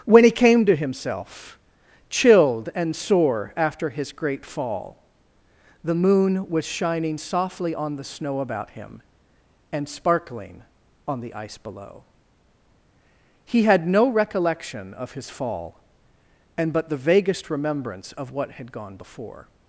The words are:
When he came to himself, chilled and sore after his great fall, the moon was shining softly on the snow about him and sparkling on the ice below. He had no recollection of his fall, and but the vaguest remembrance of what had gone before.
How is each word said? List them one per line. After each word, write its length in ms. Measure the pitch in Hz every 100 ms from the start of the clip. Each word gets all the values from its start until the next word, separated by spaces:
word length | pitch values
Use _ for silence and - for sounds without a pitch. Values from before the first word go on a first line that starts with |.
When 180 | - 226
he 80 | 233
came 340 | 226 240 233
to 100 | 202
himself, 840 | 151 143 127 135 92 - - - - _ _ _ _ _
chilled 600 | - 254 208 143 113 113
and 220 | - 165
sore 580 | 156 - 190 151 113 101
after 360 | - 156 - 156
his 200 | 120 139
great 340 | - 151 139
fall, 640 | - - 123 98 50 - _ _ _ _ _ _ _ _
the 120 | 156
moon 540 | 170 185 196 190 190 -
was 160 | 160
shining 540 | - - 170 165 160 151
softly 560 | - 180 185 - 170
on 220 | 160 151 143
the 80 |
snow 360 | 135 - 151 135
about 320 | 127 107 104
him 300 | 110 104 110 _ _ _ _ _ _ _
and 160 | 151 143
sparkling 760 | - 175 170 - 120 87 90 - _ _ _ -
on 140 | 131
the 140 | 117
ice 240 | 107 107 -
below. 480 | 110 98 98 - _ _ _ _ _ _ _ _ _ _ _ _ _ _
He 200 | _ 240
had 220 | 214 190 165
no 220 | 190 262
recollection 880 | 220 214 202 170 160 - 113 95
of 200 | 104 127
his 140 | 139 -
fall, 520 | - 127 92 82 _ _ _ _ _ _ _ _ -
and 160 | 160
but 160 | 156 156
the 100 | 147
vaguest 520 | 139 190 190 175 -
remembrance 600 | 147 151 147 120 95 -
of 180 | - 127
what 200 | 131 127
had 200 | - 117
gone 240 | 113 101 95
before. 540 | - - 110 - - _